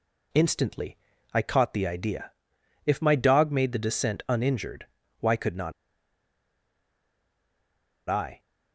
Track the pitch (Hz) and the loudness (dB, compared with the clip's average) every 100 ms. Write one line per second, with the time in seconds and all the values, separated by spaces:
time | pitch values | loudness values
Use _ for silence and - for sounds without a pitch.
0 | _ _ _ 151 165 - 120 - 85 - | _ _ _ 2 2 2 -2 -4 -10 -10
1 | _ _ _ 113 - 139 120 107 92 90 | _ _ _ -2 2 2 2 0 -2 -2
2 | 107 98 - _ _ _ _ _ - 143 | -4 -4 -8 _ _ _ _ _ -2 0
3 | 151 147 127 139 156 143 131 117 110 - | 2 4 4 4 4 0 0 0 -2 -2
4 | 117 101 - 120 127 123 65 62 - _ | -4 -4 -2 0 0 -2 -6 -10 -18 _
5 | _ _ 113 117 110 92 85 - _ _ | _ _ -2 0 -2 -4 -8 -10 _ _
6 | _ _ _ _ _ _ _ _ _ _ | _ _ _ _ _ _ _ _ _ _
7 | _ _ _ _ _ _ _ _ _ _ | _ _ _ _ _ _ _ _ _ _
8 | - 101 76 - _ _ _ | -4 -4 -4 -12 _ _ _